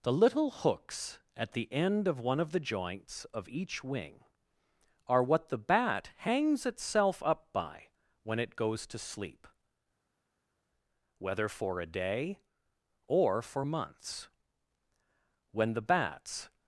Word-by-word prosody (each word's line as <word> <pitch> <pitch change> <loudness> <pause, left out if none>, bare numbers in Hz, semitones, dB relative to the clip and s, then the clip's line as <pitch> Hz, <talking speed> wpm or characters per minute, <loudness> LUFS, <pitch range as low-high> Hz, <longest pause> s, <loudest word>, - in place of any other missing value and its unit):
The 120 - +3
little 270 - +6
hooks - - -2 0.2
at - - -3
the 120 -3 -4
end 190 +9 +2
of 165 -8 +2
one 130 +5 +1
of 170 -1 0
the 185 - +3
joints 95 - -5
of - - -8
each 165 -2 -5
wing 135 -1 -6 0.8
are 125 0 +6
what 160 +5 +3
the - - -2
bat 220 - +3
hangs 280 +4 +2
itself 210 -5 +2
up 160 +1 0
by 75 -4 -4 0.3
when 110 +1 -2
it 120 - -2
goes 110 -1 -1
to - - -10
sleep, - - -9 1.7
whether 100 +3 -1
for 90 -2 -3
a - - -6
day 125 - -2 0.7
or 115 - +4
for 135 +3 -4
months. 155 +2 -5 1.2
When 110 +1 +2
the 115 0 -2
bats 180 +8 +1
140 Hz, 135 wpm, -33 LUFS, 110-185 Hz, 1.7 s, little